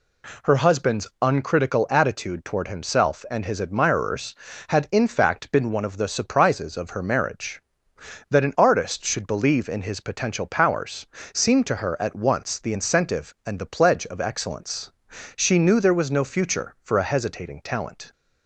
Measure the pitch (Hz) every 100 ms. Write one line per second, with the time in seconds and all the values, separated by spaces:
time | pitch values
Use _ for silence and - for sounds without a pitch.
0 | _ _ - - - 135 160 156 127 113
1 | - _ 131 139 - 160 135 120 110 143
2 | 143 - 98 87 - 101 87 90 - 127
3 | 85 - - 120 101 98 85 104 160 98
4 | 53 - - - - - - 156 147 208
5 | 233 - 90 87 - 139 120 107 104 95
6 | 104 - 98 139 175 - 80 90 85 104
7 | 92 123 71 - - - _ _ _ _
8 | - - _ 139 139 - 226 151 82 -
9 | - - 101 104 131 143 - 104 98 101
10 | - - 120 - 87 - 165 98 95 -
11 | - - - - - 269 254 107 95 82
12 | 107 101 117 101 - - 117 104 - 170
13 | 175 85 73 _ - 98 95 - 170 107
14 | - 90 90 - - 73 - - - _
15 | _ - - - - 180 170 226 190 175
16 | 147 143 135 180 185 - 60 _ - 104
17 | 90 139 113 - 85 71 - 113 78 -
18 | - _ _ _